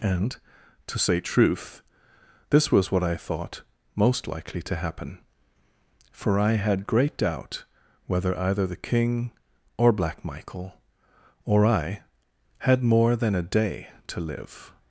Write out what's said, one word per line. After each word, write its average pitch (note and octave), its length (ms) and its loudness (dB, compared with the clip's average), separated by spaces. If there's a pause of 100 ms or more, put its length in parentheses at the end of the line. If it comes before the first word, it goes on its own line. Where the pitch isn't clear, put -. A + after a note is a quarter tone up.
And, G2 340 0 (520)
to - 120 -8
say F2+ 220 2
truth, - 600 2 (680)
this D3+ 220 4
was G2 200 4
what F#2 120 0
I E2+ 120 -2
thought - 460 -8 (340)
most A#2+ 320 0
likely D#2+ 360 -8
to - 120 -4
happen. E2+ 440 -8 (920)
For - 280 0
I G#2 140 2
had G2+ 340 0
great C3 300 0
doubt - 480 -6 (420)
whether F2+ 300 0
either F#2+ 300 0
the F2+ 80 -4
King A#2+ 560 -2 (460)
or A#2+ 140 6
Black E2+ 340 -2
Michael F2+ 480 -10 (720)
or G#2 200 4
I G2 380 0 (560)
had B2+ 240 2
more A#2 320 4
than A2+ 200 0
a F2+ 60 0
day F#2+ 480 -2 (180)
to - 120 -8
live. - 540 -10 (160)